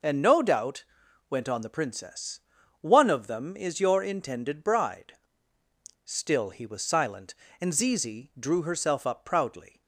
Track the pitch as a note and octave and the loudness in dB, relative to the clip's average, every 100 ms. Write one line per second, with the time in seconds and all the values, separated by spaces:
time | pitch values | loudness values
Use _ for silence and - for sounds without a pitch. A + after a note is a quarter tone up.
0 | D#3 C#3+ F3+ E4 A#3 A#2+ B2 - - _ | -2 2 6 6 6 2 0 -8 -20 _
1 | _ _ _ C3 B2 A#2 A2 - C#3+ - | _ _ _ -4 -2 -4 -4 -4 -4 -6
2 | - - - - _ _ _ _ D#3 B3+ | -12 -12 -12 -14 _ _ _ _ 6 6
3 | C4 C#3 G2+ A2+ D3 G3+ F#3+ D#3+ F#3+ F#3+ | 8 2 0 -6 -6 -6 -6 2 4 4
4 | G3 G3 C#3 B2 B2 D3+ G#3+ A3+ C3+ F#2 | 2 -6 -6 -6 -4 -4 0 2 0 -4
5 | - _ _ _ _ _ _ _ - _ | -20 _ _ _ _ _ _ _ -20 _
6 | - - - C#3+ G2+ - A2+ G#2 - E3 | -10 -8 0 0 0 -10 -12 -8 0 0
7 | B2+ G2 F#2+ - - - F3+ D3+ B3+ A3+ | 0 -6 -18 -20 -20 -6 -2 0 0 -2
8 | A#2 A2 C3+ - B2 F3+ D#3+ E3+ D#3 C#3 | -4 -8 -16 -10 -2 -2 -2 -4 -2 0
9 | B2+ A#2+ - F3 B2 F2 - _ | -2 -6 -2 0 0 -6 -20 _